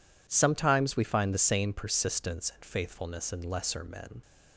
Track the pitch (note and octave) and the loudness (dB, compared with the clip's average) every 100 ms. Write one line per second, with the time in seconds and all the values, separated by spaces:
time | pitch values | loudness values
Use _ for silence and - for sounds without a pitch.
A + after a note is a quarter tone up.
0 | _ - _ - D3 D#3 D#3 C3+ C#3 - | _ -20 _ 4 4 4 4 4 4 2
1 | A2 G#2+ G2 F#2+ - G2+ G2+ G#2 G#2+ - | 2 2 2 2 2 2 0 -4 -2 -2
2 | F#2 - F#2 E2+ - - - - F2 - | 0 -2 -4 -6 -8 -10 -6 -4 -4 -6
3 | F2 E2+ - F2+ E2+ F2+ - E2+ F2 F2+ | -8 -6 -6 -6 -4 -4 -4 -6 -10 -12
4 | - B2 - - - | -12 -14 -18 -20 -20